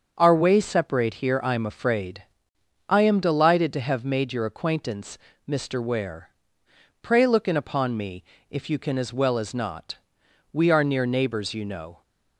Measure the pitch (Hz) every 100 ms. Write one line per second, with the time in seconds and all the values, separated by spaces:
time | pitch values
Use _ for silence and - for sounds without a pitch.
0 | _ - 170 165 175 202 - 175 156 131
1 | 113 - 131 131 127 120 110 - 123 110
2 | 92 90 - _ _ _ _ _ - 202
3 | 214 202 175 151 156 175 160 139 123 131
4 | 135 135 131 127 110 - 165 160 - 101
5 | - - _ _ - 143 - 127 117 117
6 | 98 82 - _ _ _ _ _ _ _
7 | - 233 254 226 196 160 - 143 127 113
8 | 101 90 _ _ _ 139 - 151 - 131
9 | 123 123 135 120 107 123 104 80 - -
10 | _ _ _ _ _ 147 170 156 143 135
11 | 123 127 131 110 101 110 101 92 80 85
12 | _ _ _